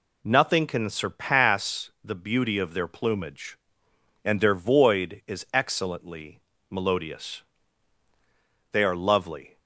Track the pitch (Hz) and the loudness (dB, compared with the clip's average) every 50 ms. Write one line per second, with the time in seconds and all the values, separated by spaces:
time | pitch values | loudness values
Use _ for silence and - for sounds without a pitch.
0 | _ _ _ _ _ 104 117 135 156 - 180 165 156 147 - 123 110 101 - - | _ _ _ _ _ 4 4 4 6 6 2 0 0 0 -2 -4 -4 -4 -4 -6
1 | - 98 - - - - 143 135 127 113 101 98 - - - - - - _ _ | -6 -6 -8 -10 -4 2 4 4 6 4 4 2 -2 -6 -8 -8 -12 -14 _ _
2 | _ - 107 87 87 104 113 127 127 113 104 98 92 80 82 92 87 82 - - | _ -10 -10 -10 -6 -2 0 0 0 0 0 -2 -2 -2 -2 -4 -4 -4 -6 -4
3 | 123 113 110 101 87 76 73 - - - - _ _ _ _ _ _ _ _ _ | -2 -2 -2 -2 -6 -10 -12 -14 -16 -18 -18 _ _ _ _ _ _ _ _ _
4 | _ _ _ _ _ 104 107 95 107 104 101 90 85 110 131 147 135 117 104 95 | _ _ _ _ _ -2 0 4 4 2 2 2 0 2 6 6 6 6 4 2
5 | 92 85 - - _ - 101 87 - _ - 131 135 - - - 95 92 87 - | -2 -6 -10 -18 _ -12 -12 -12 -10 _ -2 -2 -2 -2 -6 -6 -6 -6 -6 -10
6 | - 87 85 80 76 76 82 _ _ _ _ _ _ _ 95 95 92 95 92 90 | -12 -14 -14 -14 -16 -18 -20 _ _ _ _ _ _ _ -8 -2 0 0 0 0
7 | 85 78 69 - - - - - _ _ _ _ _ _ _ _ _ _ _ _ | -2 -8 -12 -12 -12 -14 -14 -16 _ _ _ _ _ _ _ _ _ _ _ _
8 | _ _ _ _ _ _ _ _ _ _ _ _ _ _ - 104 104 95 90 87 | _ _ _ _ _ _ _ _ _ _ _ _ _ _ 0 0 2 2 0 0
9 | 90 101 104 101 87 85 78 69 65 - _ _ _ | 2 2 2 2 2 -4 -14 -14 -14 -20 _ _ _